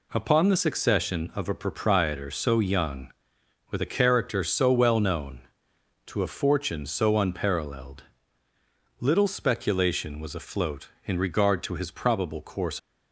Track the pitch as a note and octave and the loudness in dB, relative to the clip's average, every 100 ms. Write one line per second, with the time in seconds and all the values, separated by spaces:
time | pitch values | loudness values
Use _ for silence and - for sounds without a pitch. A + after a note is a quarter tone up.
0 | _ A#2 - D3+ F#3+ F#3 D#3+ - - G2 | _ -4 4 4 6 2 0 0 2 2
1 | - F2 E2 - F#2+ G2 G2 - A2 F#2+ | 2 -4 -4 -4 -4 -2 -4 -2 2 4
2 | D#2+ C#2+ C#2 - - A#2 G2 F#2+ D#2 C#2 | 2 -2 -6 -2 0 2 2 0 0 -4
3 | C#2 _ _ _ _ _ _ F#2+ F2+ - | -12 _ _ _ _ _ _ -4 -4 2
4 | B2+ B2 - G2+ E2+ - C3 B2 A#2+ A2+ | 4 4 0 -4 -2 0 2 4 4 4
5 | G2+ E2 C#2 B1+ - _ _ _ _ _ | 2 0 -4 -12 -18 _ _ _ _ _
6 | - G#2 F2+ - C#3 C#3+ - D#2 C#2+ - | -8 -4 -4 0 0 0 -2 -6 -6 0
7 | A2 G#2+ G2 F2+ G2+ F2 D2+ C2+ C2+ C2+ | 2 2 0 0 0 0 -2 -10 -12 -16
8 | - _ _ _ _ _ _ _ _ _ | -20 _ _ _ _ _ _ _ _ _
9 | B2 E3+ G3+ - C3+ A#2 - F#2 F#2 E2+ | 0 2 2 0 0 0 0 2 2 0
10 | D#2 D2+ D#2 D#2+ - G2+ E2+ C#2+ - _ | -6 -8 -8 -8 -6 -2 -2 -4 -14 _
11 | - F2+ F#2+ G#2 G2+ F#2+ - E2+ F2+ - | -4 -2 0 2 2 2 -2 -6 -6 -2
12 | B2 G#2+ E2+ D#2 - - F2 - _ _ | 0 0 -2 -6 -8 -4 -4 -6 _ _
13 | _ | _